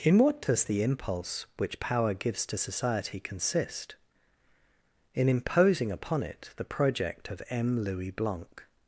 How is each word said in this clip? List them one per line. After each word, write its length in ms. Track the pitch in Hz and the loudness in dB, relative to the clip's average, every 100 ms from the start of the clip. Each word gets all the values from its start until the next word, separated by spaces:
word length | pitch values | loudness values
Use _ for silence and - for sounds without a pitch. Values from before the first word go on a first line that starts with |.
In 140 | 156 196 | 8 8
what 240 | 277 294 | 6 4
does 220 | - 117 | 0 0
the 180 | - 101 | 2 0
impulse 640 | 113 139 - 90 90 - - - | 2 0 -2 -4 -4 -10 -12 -4
which 220 | 101 - | -4 -2
power 360 | - 123 110 | -2 2 2
gives 320 | 95 120 113 - | 2 -2 -2 -6
to 120 | 104 | -4
society 640 | - - 123 110 - 131 | -4 -2 0 0 -4 -8
consist? 760 | - 95 - 170 - - - - _ _ _ _ _ _ _ _ _ _ _ | -8 -4 -2 -2 -2 -8 -14 -18 _ _ _ _ _ _ _ _ _ _ _
In 160 | - 131 | 0 2
imposing 640 | 127 - 170 190 175 113 | 2 2 4 6 4 -2
upon 320 | 92 - 156 | -4 -2 -2
it 280 | 82 - - - | -2 -8 -18 -10
the 80 | |
project 680 | - - 139 120 87 - - | -10 0 0 2 -4 -6 -12
of 120 | 95 - | -12 -6
M. 320 | 123 117 123 | -2 0 0
Louis 300 | 101 92 92 | -2 -4 -6
Blanc. 500 | 95 110 87 85 - - _ | -2 -2 -2 -10 -20 -20 _